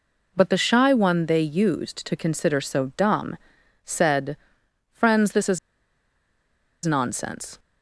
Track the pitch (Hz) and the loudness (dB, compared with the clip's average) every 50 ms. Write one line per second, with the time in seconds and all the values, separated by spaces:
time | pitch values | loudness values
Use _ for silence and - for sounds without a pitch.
0 | _ _ _ _ _ _ _ - 190 - 196 180 - - 233 240 262 277 277 233 | _ _ _ _ _ _ _ 0 2 2 2 -2 0 2 4 4 4 4 4 4
1 | 202 180 175 170 165 156 160 160 160 151 143 175 220 196 151 - - - - - | 4 2 2 2 0 2 2 0 0 0 0 0 0 0 0 -2 -6 -10 -12 -14
2 | - - 170 - - 170 156 - - 170 147 139 135 - - 143 135 131 - - | -8 -8 -6 -4 -2 -4 -4 -2 -2 0 0 0 -4 -2 -4 -2 -4 -4 -2 0
3 | 190 214 185 - - - - - _ _ _ _ _ _ _ _ _ - - - | 0 0 0 0 -2 -8 -12 -14 _ _ _ _ _ _ _ _ _ -12 0 2
4 | 180 156 143 139 139 139 151 _ _ _ _ _ _ _ _ _ _ _ _ _ | 2 2 2 0 -2 -6 -10 _ _ _ _ _ _ _ _ _ _ _ _ _
5 | - 226 220 214 214 202 - 208 196 - 185 165 _ _ _ _ _ _ _ _ | 2 2 4 4 2 2 0 -2 0 0 -4 -4 _ _ _ _ _ _ _ _
6 | _ _ _ _ _ _ _ _ _ _ _ _ _ _ _ _ - 165 151 135 | _ _ _ _ _ _ _ _ _ _ _ _ _ _ _ _ -2 0 0 0
7 | 123 117 104 - - - - - - - - _ _ _ _ _ | 0 -2 -4 -8 -8 -10 -10 -12 -14 -16 -16 _ _ _ _ _